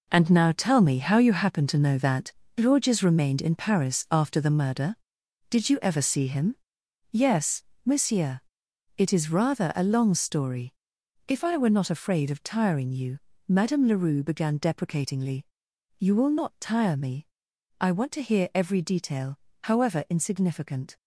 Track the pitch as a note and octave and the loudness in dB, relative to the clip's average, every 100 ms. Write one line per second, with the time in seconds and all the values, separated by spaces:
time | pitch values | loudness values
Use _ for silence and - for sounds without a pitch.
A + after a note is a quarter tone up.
0 | _ F3 E3 F3 E3 D#3+ G#3 C4 E3 C3 | _ 2 6 6 4 2 2 4 4 2
1 | C#3 A3 B3 F3 G3+ - C#3+ D3 D3 C3+ | 2 4 4 2 -2 0 0 2 2 2
2 | C3+ C3 - - - - A#3 C#4 B3+ A3 | 0 -2 -6 -20 -12 -2 2 2 2 0
3 | F#3+ D#3+ C#3+ C3+ D#3+ E3 - G3+ C3 - | 2 2 2 0 -2 -2 0 0 0 -4
4 | - D#3+ D3+ D#3 D3 D3+ C3+ C3 D3 A3+ | 0 0 0 0 0 0 0 -2 -4 -6
5 | _ _ _ _ _ A#3+ G#3+ C#4 G3 D3+ | _ _ _ _ _ -2 0 0 2 0
6 | C3 D3 C3+ C#3 F3 C4 _ _ _ _ | -2 -2 -2 0 -2 -4 _ _ _ _
7 | _ A3 C4+ F3 - - _ - A#3 C#4 | _ 0 2 2 -2 -6 _ -8 -2 -2
8 | - G3+ D3 C3 _ _ _ _ _ - | 0 0 -2 -4 _ _ _ _ _ -2
9 | F#3+ F#3 D#3 E3 B3 C#4+ D#3+ - F#3+ A#3 | 0 2 2 0 0 0 -2 0 0 2
10 | A3 E3+ - D#3 C3 B2+ B2 _ _ _ | 2 0 -2 -2 -2 -4 -8 _ _ _
11 | _ _ - C4+ E4+ E4+ A#3+ G#3 F3+ E3 | _ _ -6 -4 -2 2 2 2 0 -4
12 | - F3 C#3 D3 - A3+ G#3+ D3 B2+ C3 | 0 0 0 -4 -6 -2 0 0 -2 -4
13 | B2+ C3 - - - F#3 A#3 D4 B3 G3+ | -6 -8 -16 -18 0 2 2 2 2 2
14 | F3 C#3+ C#3+ D#3 D#3 D3 E3 D#3+ F3 D3 | 2 0 -2 -2 -2 0 -2 -2 -4 -4
15 | C#3 C3+ C3 C3+ - _ _ _ _ _ | -4 -4 -6 -8 -10 _ _ _ _ _
16 | F#3+ G#3 C#4 D4+ D4+ _ - A3+ G#3+ C#3+ | 0 2 2 0 -4 _ -4 -2 0 -2
17 | C3+ C3 - _ _ _ _ _ F#3 F3+ | -4 -8 -12 _ _ _ _ _ -2 0
18 | C#4 D#4 B3 G#3+ F3+ F#3 F3+ G3 E3 F3+ | -4 -6 -2 0 0 -2 -2 -2 -2 -4
19 | - C#3 C3+ C#3 _ _ - A3+ B3+ E3 | -4 -6 -6 -10 _ _ -2 0 0 -2
20 | - E3+ - G3 F#3 D#3 D3 C3 C3+ - | -2 -4 -2 0 -2 -2 -6 -8 -8 -16